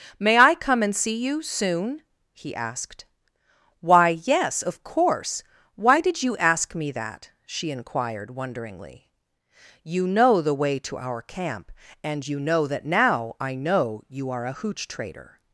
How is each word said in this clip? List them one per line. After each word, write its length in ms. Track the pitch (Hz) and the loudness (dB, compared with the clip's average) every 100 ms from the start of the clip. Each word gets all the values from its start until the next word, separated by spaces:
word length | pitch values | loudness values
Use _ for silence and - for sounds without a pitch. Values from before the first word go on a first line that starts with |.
| - - | -20 -2
"May 220 | 208 233 | 4 8
I 160 | 269 | 8
come 260 | 339 - 247 | 6 2 2
and 140 | 208 | 2
see 200 | 202 226 | 0 -2
you, 280 | 226 254 302 | -2 -2 -4
soon?" 580 | 311 - 190 170 214 302 _ _ _ | -4 -2 0 0 -2 -6 _ _ _
he 220 | - 151 | -14 -10
asked. 500 | - 113 123 - - - _ _ _ _ _ _ _ | -6 -6 -8 -12 -14 -20 _ _ _ _ _ _ _
"Why, 280 | 165 175 170 | 6 8 8
yes, 540 | 165 202 339 165 - | 2 0 2 2 -2
of 200 | - - | -4 -6
course! 600 | - - 339 123 - - - _ _ | -6 2 2 2 -4 -10 -12 _ _
Why 260 | - 220 294 | 0 4 4
did 220 | 359 339 | 2 -2
you 120 | 254 214 | -4 2
ask 360 | 165 165 - | 2 2 -2
me 180 | 165 147 | -6 -6
that?" 380 | 127 110 - - _ | -6 -8 -10 -20 _
she 240 | - - 165 | -12 -8 -6
inquired, 640 | 131 113 143 120 107 107 | -6 -6 -4 -4 -6 -10
wonderingly, 800 | 127 131 120 113 90 82 - _ _ _ _ _ _ - _ | -8 -8 -8 -10 -12 -16 -18 _ _ _ _ _ _ -20 _
"You 240 | 160 180 185 | -6 -2 0
know 340 | 202 254 196 | 4 6 6
the 120 | 151 | 2
way 240 | 139 143 139 | 0 0 -2
to 180 | - - | -6 -8
our 240 | 127 117 | -6 -8
camp, 500 | - 185 175 107 - - - - | -8 -8 -6 -6 -12 -20 -20 -12
and 240 | 156 151 135 | -8 -6 -6
you 120 | 143 | -4
know 260 | 143 165 143 | 0 0 0
that 180 | 139 | -4
now 500 | 143 185 247 135 113 - | -2 2 2 0 -4 -8
I 160 | 135 131 | -8 -6
know 480 | 147 190 120 107 _ | 0 0 0 -6 _
you 220 | 135 131 | -8 -6
are 160 | 123 120 | -4 -6
a 80 | |
hooch 340 | 143 214 - - | -6 -8 -8 -12
trader." 520 | - 107 76 62 _ _ | -10 -10 -12 -20 _ _